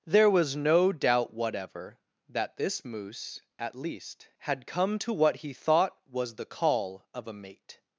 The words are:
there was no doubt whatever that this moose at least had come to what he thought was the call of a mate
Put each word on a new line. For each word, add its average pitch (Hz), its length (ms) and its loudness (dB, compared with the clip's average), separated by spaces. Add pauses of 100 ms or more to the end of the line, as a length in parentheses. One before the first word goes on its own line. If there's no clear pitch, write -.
there 208 260 6
was 160 240 2
no 160 360 4
doubt 123 400 2
whatever 104 680 -6 (280)
that 120 300 -4
this 170 260 -4
moose 110 580 -10 (180)
at 117 160 -6
least 131 540 -10 (100)
had 135 260 -4
come 202 320 -2
to 233 160 -4
what 151 240 2
he 143 160 -10
thought 165 420 2 (140)
was 123 260 -4
the 110 100 -8
call 107 680 -2
of 117 160 -10
a 107 60 -8
mate 98 460 -16 (180)